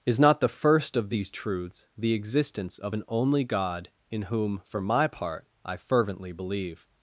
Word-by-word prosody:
Is 120 +1 +2
not 150 +1 +8
the 125 - +5
first 150 +2 +3
of 110 -4 0
these 100 -4 -2
truths 95 -2 -6
the 115 +1 +1
existence 110 -3 -2
of 105 +2 -5
an 105 -1 -3
only 135 +5 +3
God 90 -6 -2 0.2
in 110 -2 -3
whom, 105 -2 -2
for 105 - -5
my 115 +11 +3
part, - - -7 0.2
I - - -5
fervently 100 -7 0
believe?" 90 -1 -6
105 Hz, 180 wpm, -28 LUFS, 95-125 Hz, 0.2 s, not